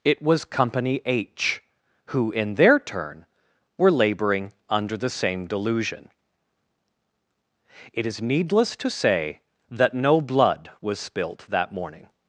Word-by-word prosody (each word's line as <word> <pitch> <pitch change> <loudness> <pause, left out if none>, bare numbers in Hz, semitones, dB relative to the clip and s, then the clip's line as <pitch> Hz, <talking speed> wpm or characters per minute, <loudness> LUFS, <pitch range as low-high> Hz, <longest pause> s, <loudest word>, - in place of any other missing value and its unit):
It 150 0 +3
was 155 +1 +2
Company 130 +1 0
H, 120 -5 -1 0.5
who, 115 -4 -1
in 105 -1 -2
their 285 - +8
turn, 80 - -9 0.5
were 190 +2 +6
laboring 105 - +1 0.2
under 105 +1 -1
the 125 +2 -3
same 90 -6 -2
delusion. 105 +3 -3 1.8
It 115 0 -3
is 110 -1 -6
needless 175 - +1
to 265 - -3
say 75 - 0 0.3
that 125 +1 +2
no 140 +5 +4
blood 130 -3 +1
was 105 -3 -5
spilt - - -7
that - - -1
morning. - - -10
115 Hz, 125 wpm, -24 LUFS, 105-135 Hz, 1.8 s, their